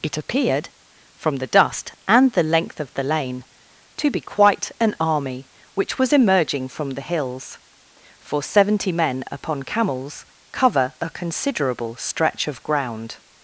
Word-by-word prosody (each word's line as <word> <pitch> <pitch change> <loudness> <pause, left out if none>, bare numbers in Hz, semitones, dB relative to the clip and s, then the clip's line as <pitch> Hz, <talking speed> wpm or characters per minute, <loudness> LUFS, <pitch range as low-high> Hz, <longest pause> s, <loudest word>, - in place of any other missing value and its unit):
It 155 -1 -3
appeared, 245 - -1 0.5
from 155 -3 -2
the 130 0 -5
dust - - +3
and 250 +5 +7
the 175 - +2
length 160 +1 0
of 150 -4 -7
the 135 - -2
lane, 130 -4 -3 0.5
to 295 - +2
be - - -3
quite 205 -1 +3
an 225 -2 +2
army 140 -5 -2 0.3
which 195 - -2
was 260 -1 +3
emerging 190 - +4
from 140 +1 -6
the 135 +1 -7
hills, 135 -5 -5 0.6
for 145 0 -4
seventy 200 +4 +3
men 155 -7 -1
upon 140 -1 -5
camels 145 - -3 0.3
cover 145 - +2
a - - -4
considerable 150 - -2
stretch 160 +2 0
of 140 -4 -7
ground. 120 -7 -3
155 Hz, 145 wpm, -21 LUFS, 130-195 Hz, 0.6 s, and